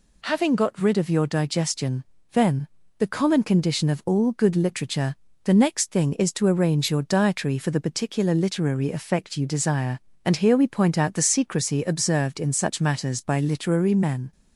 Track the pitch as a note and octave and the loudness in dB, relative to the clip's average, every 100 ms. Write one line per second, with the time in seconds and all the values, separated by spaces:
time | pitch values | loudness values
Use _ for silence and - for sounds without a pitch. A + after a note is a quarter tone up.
0 | _ _ - D4+ E4+ A#3 A3 - G3+ G3+ | _ _ -4 0 2 2 0 0 0 0
1 | E3 E3 D#3 D#3 D3+ E3+ D#3+ - C#3 B2+ | 0 0 0 -2 -2 -2 -4 -4 -4 -4
2 | - - _ A#3+ G#3+ C#3 C#3+ - - _ | -8 -20 _ 0 2 0 -4 -16 -20 _
3 | G3+ - D4 D#4 A3 F#3 E3 D3 D3+ C#3+ | -6 0 2 2 4 2 2 0 0 -2
4 | - F#3+ A#3 A#3 G#3 F3 F3 - C#3+ D3+ | -2 0 0 2 2 2 -2 -4 -6 -2
5 | C3+ - - - - G3 C#4+ - - G3 | -4 -6 -16 -6 2 4 4 0 -2 0
6 | D3 D3 F#3+ - G3+ F3+ F3 D3+ C#3+ D3 | 0 0 -2 0 0 2 2 2 0 -2
7 | C#3+ F#3+ G#3 F#3 D3 C3+ - D3+ D#3+ - | 0 2 2 0 -4 -2 -2 -2 -4 -6
8 | A3+ - F#3+ E3 F#3+ - D3+ C3+ C#3 - | -6 -2 0 2 0 0 -2 0 -4 -6
9 | - E3+ - D3+ C#3 D3+ D#3+ C#3+ B2+ B2+ | -4 -4 -4 -6 -4 -2 0 0 -2 -6
10 | - - - E3+ G#3 B3 C#4 - F#3 D#3+ | -12 -6 -2 2 4 4 2 2 2 2
11 | D3+ - E3 - C4 D#3 - C#3+ D#3+ D#3+ | 0 0 0 0 0 -2 -2 -2 -2 -2
12 | - D#3 C#3 - D3 C#3 - - D#3 C#3 | 0 0 0 -2 -4 -2 -4 0 -2 0
13 | C3+ B2 - C#3+ D3 D3+ - E3+ F#3+ G3 | -4 -4 -2 -2 0 -2 -2 0 2 2
14 | E3+ C3 C3 _ _ | 0 -4 -8 _ _